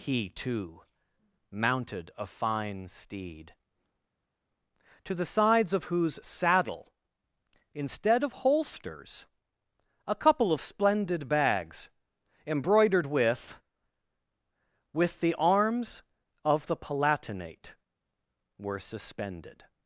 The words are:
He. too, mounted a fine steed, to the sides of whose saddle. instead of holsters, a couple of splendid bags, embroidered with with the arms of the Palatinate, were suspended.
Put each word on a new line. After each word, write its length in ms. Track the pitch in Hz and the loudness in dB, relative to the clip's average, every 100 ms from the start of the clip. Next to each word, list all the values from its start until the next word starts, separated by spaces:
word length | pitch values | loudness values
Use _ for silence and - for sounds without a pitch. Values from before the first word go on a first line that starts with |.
He. 280 | - 127 98 | -2 -2 -2
too, 520 | - 131 117 90 85 _ _ _ _ _ _ _ | -6 -4 -4 -6 -14 _ _ _ _ _ _ _
mounted 580 | 101 117 131 120 98 82 - | -2 0 0 -4 -8 -10 -10
a 80 | |
fine 640 | 104 - 113 110 104 98 92 | -10 -4 -2 -2 -4 -8 -12
steed, 640 | - - 101 90 78 80 _ _ _ _ _ _ _ _ _ _ _ _ _ _ _ | -16 -14 -10 -10 -12 -18 _ _ _ _ _ _ _ _ _ _ _ _ _ _ _
to 120 | - | -8
the 100 | 175 | -6
sides 480 | 175 - 214 226 185 | -2 2 4 4 4
of 120 | 185 | -2
whose 380 | - 175 170 - | 0 0 0 -2
saddle. 720 | - - 175 185 117 82 - _ _ _ _ _ _ _ _ | -14 -2 4 4 2 -8 -14 _ _ _ _ _ _ _ _
instead 500 | 147 139 - 214 240 | -8 -8 -2 2 2
of 220 | 262 - | 0 0
holsters, 800 | 262 302 302 - 180 151 - - - _ _ _ _ _ _ _ - | 2 2 0 -8 -12 -12 -16 -20 -20 _ _ _ _ _ _ _ -6
a 80 | |
couple 380 | 208 311 - 208 | 4 4 4 2
of 80 | 156 | 2
splendid 680 | - - 202 208 185 175 131 | -2 0 2 2 -2 -4 0
bags, 640 | 151 135 101 82 - - _ _ _ _ _ | 2 4 2 -2 -14 -20 _ _ _ _ _
embroidered 640 | - 151 139 214 214 185 139 | -6 -2 4 6 6 4 2
with 560 | 143 113 123 - - _ _ _ _ _ _ _ _ _ _ _ _ _ | 2 2 2 -8 -20 _ _ _ _ _ _ _ _ _ _ _ _ _
with 280 | 151 175 - | 0 0 0
the 160 | 165 - | -2 2
arms 680 | 165 196 214 240 233 - _ _ _ _ | 2 4 2 -2 -6 -12 _ _ _ _
of 220 | 156 151 - | 0 0 0
the 100 | 160 | -6
Palatinate, 1000 | - 143 147 147 - 98 85 - - - _ _ _ _ _ _ _ - | -4 0 0 0 -4 -8 -8 -14 -20 -20 _ _ _ _ _ _ _ -10
were 220 | 101 98 | -6 -6
suspended. 840 | - 107 - - 101 87 - - - _ | -6 -10 -10 -8 -8 -8 -14 -20 -20 _